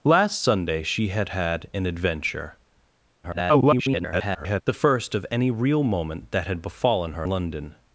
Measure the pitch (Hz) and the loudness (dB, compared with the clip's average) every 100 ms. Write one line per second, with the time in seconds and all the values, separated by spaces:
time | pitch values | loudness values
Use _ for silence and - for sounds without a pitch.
0 | 143 170 208 - - 101 82 80 78 - | 6 4 4 0 2 2 2 -2 -2 -2
1 | 104 104 98 95 85 85 - 98 92 85 | 0 0 -2 -2 -2 -2 -4 -4 -2 0
2 | 90 80 - 73 78 - _ _ _ _ | 0 0 -4 -6 -10 -16 _ _ _ _
3 | _ _ 87 87 90 127 139 131 135 135 | _ _ -10 -4 2 4 6 2 0 -2
4 | 85 85 92 92 82 101 - - 151 123 | -2 -4 -2 -4 -2 -2 -2 0 2 2
5 | - 104 95 120 127 113 131 151 135 92 | 0 -4 -2 0 0 0 0 2 2 0
6 | 80 80 - 98 80 87 85 - 127 104 | -2 -6 -4 -4 -2 -6 -6 -2 0 2
7 | 85 82 87 95 87 78 76 - _ | -2 -4 -2 0 -2 -4 -10 -14 _